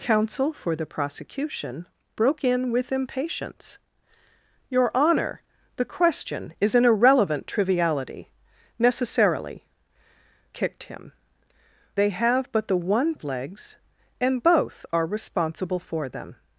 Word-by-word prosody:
Counsel 220 +5 +1
for 170 - -4
the 160 0 -5
prosecution 160 - -6 0.3
broke 270 +8 +1
in 250 -1 +1
with 250 +2 -1
impatience: 265 +4 -5 0.9
"Your 255 -2 +2
honor, 315 +5 +2 0.3
the 250 - -1
question 340 +1 0
is 205 +1 +2
an 245 0 +6
irrelevant 230 - +5
triviality. 170 - -1 0.5
Necessarily, 245 0 +3 0.9
kicked - - -4
him, - - -15 0.8
they 205 0 +3
have 235 +6 +1
but 220 -1 0
the 185 - +3
one 220 - +1
of 315 - -15
legs, 140 +7 -7 0.4
and 255 0 0
both 335 -1 +3
are 165 -1 +2
responsible 180 -2 -3
for 160 -5 -5
them." - - -11
225 Hz, 115 wpm, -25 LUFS, 175-260 Hz, 0.9 s, an